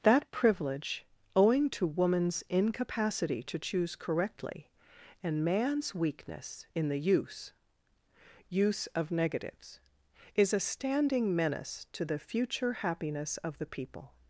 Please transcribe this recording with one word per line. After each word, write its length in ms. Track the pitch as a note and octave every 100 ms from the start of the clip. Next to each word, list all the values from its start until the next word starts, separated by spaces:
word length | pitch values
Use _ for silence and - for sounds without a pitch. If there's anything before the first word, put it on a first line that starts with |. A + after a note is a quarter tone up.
"That 280 | G#3+ C4 -
privilege, 720 | - A#3 G3 C#3+ C3+ - - - _ _
owing 340 | F#3+ G#3 C4 D4
to 140 | -
woman's 580 | E3 D#3 F3+ F3+ F3 - -
incapacity 920 | F3+ G#3+ A3 A3+ - G#3+ - D#3 A#2+
to 160 | - -
choose 360 | - F#3 E3+
correctly, 760 | - - E3 G3+ - - - - _ _ - - -
and 240 | F3 D3+
man's 480 | D#3+ G3 B3+ D4 -
weakness 720 | F3+ D#3+ - - D#2+ - - -
in 140 | E3 D3+
the 120 | C#3+
use 540 | D#3+ F3+ - - - _ _ _ _ _ _ _ - - _
use 380 | F3+ G#3 G3+ -
of 160 | E3 D#3
negatives, 720 | E3 E3 C3+ - _ - - _ _ _ _ -
is 180 | - G3
a 80 | G3+
standing 760 | - - C4 C#4 C#4+ C4 A3
menace 520 | E3+ D#3+ C#3 - - -
to 120 | -
the 140 | D3+ D3
future 680 | - A3+ B3 - B3 A#3
happiness 540 | F#3 E3 D#3 D3 D3+ -
of 200 | E3+ D3
the 80 | D3+
people." 480 | - B2+ - C3+ _